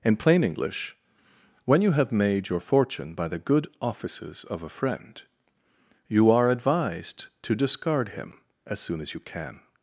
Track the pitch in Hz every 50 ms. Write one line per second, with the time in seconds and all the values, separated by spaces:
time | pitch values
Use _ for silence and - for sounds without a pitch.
0 | - 117 107 107 - 160 170 180 147 90 80 - 64 - - - - - - _
1 | _ _ _ _ _ _ _ _ _ _ _ _ _ - 135 170 208 208 151 147
2 | 135 - 113 104 101 101 101 98 95 - 90 87 - - 135 139 127 - - -
3 | 71 78 85 - 85 80 90 87 - - 139 151 147 - _ _ 123 120 110 -
4 | - - - - 104 - 80 - - - 104 82 82 80 - - - 131 113 65
5 | - - - - - _ _ _ _ _ _ _ _ _ _ _ _ _ _ _
6 | _ _ 110 107 110 110 113 120 123 123 123 120 - 135 156 175 156 - - 87
7 | - - - - - - _ _ - - 110 110 139 131 - - - 165 156 139
8 | 120 - - - - - - _ _ _ _ _ _ - 104 - - - 85 80
9 | 76 - - - _ - - 85 80 65 58 - _ _ _ _